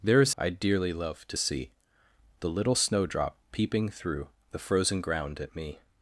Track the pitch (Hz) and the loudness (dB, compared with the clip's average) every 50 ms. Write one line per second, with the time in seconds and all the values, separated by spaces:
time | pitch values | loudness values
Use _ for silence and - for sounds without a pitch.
0 | - 107 113 135 139 139 - - - 90 87 90 104 98 101 95 92 90 82 82 | 4 6 6 6 6 6 2 0 -2 -4 -2 0 0 2 2 2 2 -2 -2 -2
1 | 85 80 76 - - - - - - - 78 65 64 - _ _ _ _ _ _ | -4 -6 -6 -8 -12 -10 -6 -4 -4 -2 -2 -4 -6 -8 _ _ _ _ _ _
2 | _ _ _ _ _ _ _ _ - 85 82 98 107 123 127 - - - 110 101 | _ _ _ _ _ _ _ _ -6 -2 -2 0 2 2 2 2 2 2 2 0
3 | 95 82 - 78 71 - - _ _ _ - - 107 104 - 107 110 104 - - | 0 0 0 -2 -2 -2 -4 _ _ _ -2 -2 0 0 0 -2 -2 -2 -6 -6
4 | - 90 78 71 71 - _ _ _ _ - - - - 98 95 95 - 98 95 | -6 -4 -4 -4 -6 -10 _ _ _ _ -12 -12 -2 2 2 2 4 2 -2 -2
5 | 85 82 82 80 73 71 76 - 76 71 _ 82 80 76 73 - _ _ _ _ | -2 -2 -2 -2 -2 -6 -6 -8 -10 -10 _ -10 -10 -10 -10 -14 _ _ _ _